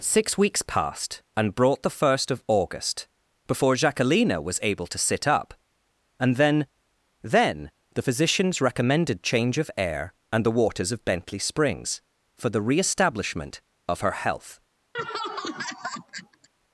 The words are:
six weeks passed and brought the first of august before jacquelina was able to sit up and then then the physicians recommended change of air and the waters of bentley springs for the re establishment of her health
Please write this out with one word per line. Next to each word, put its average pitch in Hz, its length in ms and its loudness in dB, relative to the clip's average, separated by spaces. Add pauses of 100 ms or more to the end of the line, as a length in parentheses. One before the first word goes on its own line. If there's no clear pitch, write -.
six - 340 2
weeks 202 280 2
passed - 580 -4 (160)
and 107 160 0
brought 127 300 4
the 180 120 -2
first 135 360 2
of 123 160 -4
august 92 600 0 (380)
before 131 300 2
jacquelina 135 680 2
was 90 220 -4
able 98 240 -2
to - 100 -8
sit - 300 0
up - 260 0 (680)
and 127 180 2
then 147 280 4 (560)
then 110 480 0 (240)
the 117 80 -2
physicians 156 600 0
recommended 131 680 2
change 120 300 2
of 156 200 -2
air 82 360 -2 (180)
and 113 140 2
the 113 100 2
waters 104 380 2
of 117 100 -8
bentley 98 360 -4
springs 113 600 -2 (360)
for 123 120 -2
the 107 120 2
re 127 180 2
establishment 110 800 -2 (300)
of 87 100 0
her - 240 -2
health - 380 -4 (2000)